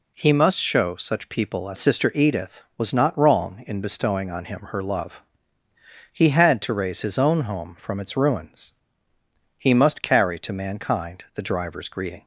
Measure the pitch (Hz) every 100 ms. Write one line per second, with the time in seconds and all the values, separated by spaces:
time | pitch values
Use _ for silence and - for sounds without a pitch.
0 | _ - 151 147 165 - - 131 90 90
1 | - 110 - - 104 92 95 95 - -
2 | 160 151 147 110 95 - _ - 113 127
3 | 147 147 151 107 92 98 - 101 101 -
4 | 113 98 95 87 87 98 101 101 95 92
5 | 85 - _ _ _ _ _ _ - -
6 | - - 160 143 170 117 - 101 95 85
7 | 107 113 143 165 110 95 85 90 - 101
8 | 98 - 143 101 80 - - _ _ _
9 | _ _ _ _ _ _ 135 123 139 -
10 | - 127 95 85 - 98 98 101 - 107
11 | 85 87 - - 98 90 87 85 - -
12 | 92 87